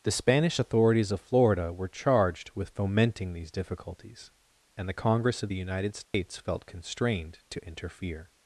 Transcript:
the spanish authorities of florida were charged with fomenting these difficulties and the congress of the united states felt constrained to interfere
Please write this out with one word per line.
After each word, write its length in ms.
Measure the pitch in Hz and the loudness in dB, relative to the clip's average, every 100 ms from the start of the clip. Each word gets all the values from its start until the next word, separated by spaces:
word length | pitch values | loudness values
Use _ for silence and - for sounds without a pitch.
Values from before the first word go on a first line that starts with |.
the 80 | 113 | -2
spanish 480 | - - 135 165 - | 0 2 4 2 0
authorities 540 | 120 113 113 113 101 | 0 4 6 6 2
of 80 | 98 | -4
florida 540 | - 123 120 92 85 | 2 4 6 4 -2
were 160 | 85 92 | -4 -8
charged 640 | - 143 123 92 85 - - | -2 2 4 4 0 -12 -8
with 140 | 98 | -8
fomenting 640 | - 98 101 117 - 92 | -4 0 4 2 0 -8
these 180 | 85 80 | -8 -8
difficulties 800 | - 92 87 - - - 117 - _ _ _ _ - | -8 -6 -8 -10 -14 -18 -20 -20 _ _ _ _ -10
and 100 | 92 | -8
the 140 | 92 | -2
congress 420 | 113 113 120 - | 0 2 0 -2
of 60 | 101 | -6
the 80 | |
united 400 | 92 92 92 101 | -6 -4 -4 -4
states 420 | - - 104 87 - | -6 -4 -4 -4 -8
felt 300 | - 82 - | -6 -6 -8
constrained 720 | 87 - - 120 98 80 - _ | -16 -12 -2 -2 -2 -6 -16 _
to 180 | - 87 | -14 -12
interfere 640 | 80 87 - 92 82 82 _ | -12 -12 -8 -8 -8 -14 _